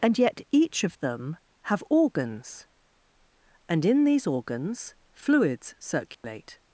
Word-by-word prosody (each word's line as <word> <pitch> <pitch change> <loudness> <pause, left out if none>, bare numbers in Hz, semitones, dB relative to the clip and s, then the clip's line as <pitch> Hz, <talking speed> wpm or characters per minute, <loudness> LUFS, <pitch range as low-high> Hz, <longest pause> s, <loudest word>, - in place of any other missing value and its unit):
And 225 -1 +4
yet 250 -2 +2
each 305 -2 +3
of 195 - -3
them 130 +3 -5 0.3
have 205 -1 -1
organs. 145 - 0 1.0
And 165 -2 0
in 260 +9 +5
these 290 -4 +3
organs 135 - -5 0.2
fluids 280 - +1
circulate. - - -8
195 Hz, 115 wpm, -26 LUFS, -, 1.0 s, in